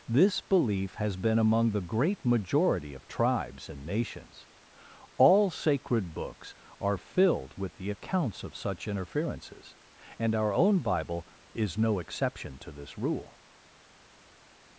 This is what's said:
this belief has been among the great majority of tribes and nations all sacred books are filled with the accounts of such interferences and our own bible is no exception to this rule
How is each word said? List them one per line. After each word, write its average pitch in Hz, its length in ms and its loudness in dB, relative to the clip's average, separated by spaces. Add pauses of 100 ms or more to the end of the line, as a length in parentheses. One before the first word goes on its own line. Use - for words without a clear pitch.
this 156 340 4
belief 104 540 0
has 107 200 -2
been 110 220 2
among 113 340 4
the 101 100 0
great 117 440 -2
majority 117 680 2
of 65 140 -14
tribes 90 640 -2
and 71 160 -10
nations - 600 -6 (720)
all 190 320 6
sacred 120 640 0
books 78 420 -10 (240)
are 101 180 0
filled 110 580 0
with 92 180 -4
the 95 180 -6
accounts 143 520 -2
of 90 120 -10
such - 320 -6
interferences 101 880 -6 (420)
and 113 160 0
our 110 200 2
own 185 260 4
bible 85 480 -2 (260)
is 107 240 -2
no 107 220 2
exception 87 600 -6
to - 120 -12
this 71 260 -12
rule 113 400 -4 (1400)